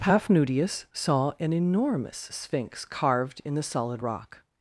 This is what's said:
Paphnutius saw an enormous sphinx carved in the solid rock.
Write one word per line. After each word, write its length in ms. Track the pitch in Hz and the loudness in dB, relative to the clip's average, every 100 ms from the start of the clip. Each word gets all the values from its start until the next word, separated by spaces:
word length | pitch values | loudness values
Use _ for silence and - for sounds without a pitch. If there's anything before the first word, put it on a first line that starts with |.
Paphnutius 840 | 196 202 - 180 131 131 180 - - | 4 4 6 4 4 0 0 -4 -10
saw 420 | - - 139 139 - | -6 0 2 2 -2
an 140 | 160 | -2
enormous 640 | 165 175 185 277 185 113 - | 0 2 2 2 0 -4 -10
sphinx 680 | - - - 147 110 - | -14 -14 -4 -4 -4 -10
carved 540 | - - 143 123 131 - | -14 -2 2 2 0 -6
in 80 | 151 | -6
the 80 | 147 | -4
solid 420 | 147 135 120 120 | -2 -4 -2 -4
rock. 440 | 120 110 - - _ _ | -4 -6 -10 -20 _ _